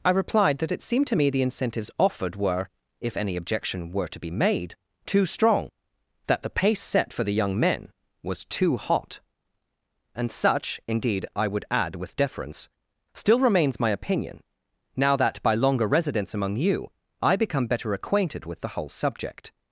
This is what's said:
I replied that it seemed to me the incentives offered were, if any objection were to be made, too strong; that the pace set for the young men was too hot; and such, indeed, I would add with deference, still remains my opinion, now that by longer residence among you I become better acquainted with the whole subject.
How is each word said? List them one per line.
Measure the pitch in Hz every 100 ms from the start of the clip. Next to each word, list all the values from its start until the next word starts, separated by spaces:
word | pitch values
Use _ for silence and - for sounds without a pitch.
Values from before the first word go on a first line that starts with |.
I | -
replied | 185 185 220 180 139
that | 160
it | 185
seemed | - 240 285
to |
me | 156 143
the | 135
incentives | 127 - 127 117 104 -
offered | 190 - 90 98
were, | 98 90 95 _ _ _
if | 120 -
any | 104 87
objection | 87 110 - 95 85
were | 95 87
to | -
be | 82
made, | 90 190 156 87 - _ _
too | - 202 185
strong; | - 226 165 71 _ _ _ _ _ -
that | 131
the | -
pace | - 202 220
set | - 190 -
for | -
the | 101
young | 104 101 98
men | 175 87 - _ _ _
was | 90 92
too | - - 185 120
hot; | - 160 - - _ _ _ _ _ _ _ _ _
and | - 120
such, | - 180 131 - - -
indeed, | 113 117 98 90 101
I | 107
would | 101 -
add | 120 85 85
with | 90 -
deference, | 139 - 69 - - _ _ _ _ -
still | - 247
remains | 262 196 143 -
my | 117
opinion, | 101 - 185 80 - _ _ _ _ _ -
now | 139 139
that | 120 -
by | 117 110
longer | 135 131 107
residence | 147 156 107 98
among | 104 98 107
you | 180 113 60 _ _ _
I | 131 190
become | 214 143 117
better | 120 110
acquainted | 101 - 208 185 - 85
with | 85
the | 107 -
whole | 73
subject. | - 143 - 76 - - _ _